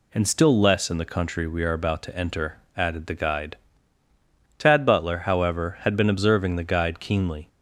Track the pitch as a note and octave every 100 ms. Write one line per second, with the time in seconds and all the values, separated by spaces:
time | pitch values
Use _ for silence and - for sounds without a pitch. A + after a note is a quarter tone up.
0 | _ A2 G2+ - D#3 A2+ G2+ F#2 - E2+
1 | D#2+ - E2 - E2 E2 E2+ E2 E2 D#2
2 | - F2 F2 E2 D#2 - _ - F2 D#2+
3 | D#2+ D#2+ D#2+ D2+ D2+ - _ _ _ _
4 | _ _ _ _ _ _ D3+ D3 C3 G2
5 | E2+ F2 F#2+ F#2 F2 E2+ E2+ - G#2+ G#2
6 | G#2 G2 G#2 G#2+ F#2 F2 D#2+ F2+ E2+ E2
7 | - G2+ F#2 D2+ D#2 _